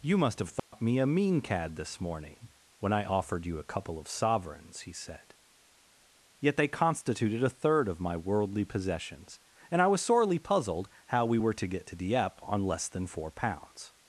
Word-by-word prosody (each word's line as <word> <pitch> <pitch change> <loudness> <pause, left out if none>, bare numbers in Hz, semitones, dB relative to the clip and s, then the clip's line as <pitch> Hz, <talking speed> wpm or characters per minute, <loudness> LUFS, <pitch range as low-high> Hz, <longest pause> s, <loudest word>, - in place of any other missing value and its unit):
'You 185 +8 +3
must 145 - +2
have - - -3
thought - - -9
me 115 +2 +3
a 130 - +4
mean 175 +2 +3
cad 80 -7 -3
this 75 - -8
morning, 80 -4 -9 0.3
when 100 - -1
I 105 -1 +2
offered 95 -2 -1
you 85 -2 -5
a - - -14
couple 80 -2 -6
of 75 - -14
sovereigns,' 110 -9 -2
he - - -13
said; - - -12 1.0
'yet 145 0 +3
they 150 -2 +5
constituted 125 - +1
a 130 - +4
third 155 +3 +3
of 90 -4 -4
my 85 -1 -3
worldly 100 +3 0
possessions, 95 -2 -6 0.3
and 170 - +2
I 180 - +8
was 195 -2 +5
sorely 230 -8 +5
puzzled 120 - 0 0.2
how 120 -1 +2
we 115 0 +3
were 110 0 +3
to 105 -2 -4
get 95 0 -6
to 90 - -12
Dieppe 95 +9 0
on 100 -1 -1
less 95 - -1
than 90 -1 -6
four 80 -2 -8
pounds. - - -6
105 Hz, 195 wpm, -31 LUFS, 90-145 Hz, 1.0 s, I